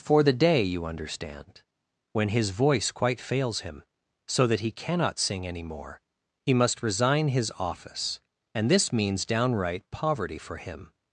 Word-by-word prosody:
For 150 0 +5
the 145 -1 +6
day, 160 +2 +5
you 90 -3 -3
understand, 80 -1 -10 0.5
when 105 -2 +1
his 110 -2 +1
voice 125 +1 +3
quite 125 -2 -1
fails 125 -4 -2
him, 75 -3 -13 0.4
so 130 - +3
that 110 -3 +1
he 115 0 -2
cannot 165 - -2
sing 95 -3 0
any 85 -1 -8
more, 80 -3 -12 0.5
he 135 - +5
must 120 -1 +3
resign 125 +8 +2
his 130 -4 0
office, - - -4 0.3
and 110 +1 0
this 195 -5 +5
means 100 -4 0
downright 110 -6 0
poverty 155 -1 -3
for - - -11
him. - - -13
115 Hz, 160 wpm, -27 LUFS, 95-135 Hz, 0.5 s, the